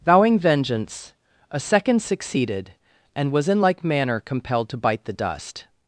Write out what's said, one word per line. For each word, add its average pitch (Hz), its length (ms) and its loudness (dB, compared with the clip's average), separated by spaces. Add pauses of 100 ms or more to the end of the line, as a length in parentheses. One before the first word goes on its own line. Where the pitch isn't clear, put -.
Vowing 202 360 6
vengeance, 139 720 -2 (380)
a 147 80 -6
second 214 420 2
succeeded, 110 720 -4 (440)
and 143 160 -2
was 147 160 0
in 202 140 2
like 185 240 2
manner 135 380 0
compelled 120 480 -4
to 127 80 -10
bite 113 280 -2
the 107 80 -8
dust. 90 540 -8 (200)